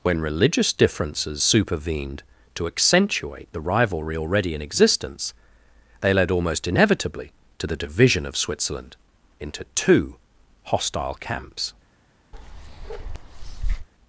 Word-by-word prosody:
When 90 -2 +1
religious 80 0 +2
differences 75 0 0
supervened 75 - +1 0.3
to 85 - -4
accentuate 185 - +2
the 85 - -8
rivalry 85 -4 -1
already 85 +2 -1
in 75 - -7
existence, 75 - +1 0.7
they 95 -1 +3
led 95 -1 +2
almost 85 -4 -1
inevitably - - +1 0.2
to - - -5
the - - -4
division 95 - +3
of 70 - -7
Switzerland 65 0 -3 0.5
into 75 0 -10
two - - +3 0.5
hostile - - -3
camps. - - -7
80 Hz, 100 wpm, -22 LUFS, 75-95 Hz, 0.7 s, they